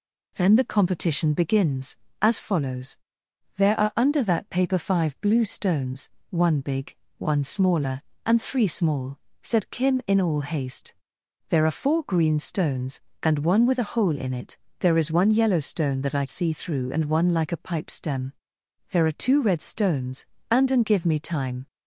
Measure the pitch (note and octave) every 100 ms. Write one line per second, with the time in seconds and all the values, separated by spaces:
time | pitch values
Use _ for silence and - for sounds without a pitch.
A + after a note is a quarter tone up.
0 | _ _ _ - F#3 A3 B3+ G#3+ F3+ F3+
1 | E3+ D3 D3+ D3+ E3+ G#3+ E3+ C3 C3 -
2 | - _ G#3+ A3+ - F3+ C#3 B2+ B2+ -
3 | _ _ _ _ _ - G3 - G#3+ -
4 | C4+ D4 G3+ E3 - F3 F#3 F3+ - F3+
5 | D#3+ - G3+ A#3 A3 - G3 D#3 B2+ C3
6 | - - _ E3+ E3+ D3+ C#3 C3+ C#3 _
7 | _ _ E3+ D3 C#3 - F#3 E3+ C3+ C3
8 | - - - A#3 - C4+ G#3 - D#3+ C#3+
9 | C3 C#3 _ - - A3+ - - C4 C4
10 | - G3 F3+ D3+ C3+ D#3 B2+ - - _
11 | _ _ _ _ _ D#3+ D#3 - C4+ D#4+
12 | - F3+ D#3 D3+ - - D#3+ C3 B2+ -
13 | - - E3 D3 D3+ G#3 A#3+ C4 G#3+ A#3+
14 | G3 C#3 B2+ B2+ - - - _ F3+ E3
15 | D#3 E3 G3+ G#3+ A3+ F3 - - D3 C3+
16 | C#3 C#3+ C#3 - E3+ D#3 - C#3 B2+ E3
17 | D3+ D#3 F3 E3+ D#3+ F3 - E3+ - -
18 | D#3 C3+ C3 _ _ _ _ _ _ F3+
19 | D#3+ D#3 - C#4+ A3+ E3+ - - G3 C#3+
20 | B2+ C3 - - _ B3+ C4+ C4 A3 G3+
21 | E3+ D3+ - D#3 C3 B2+ C3+ _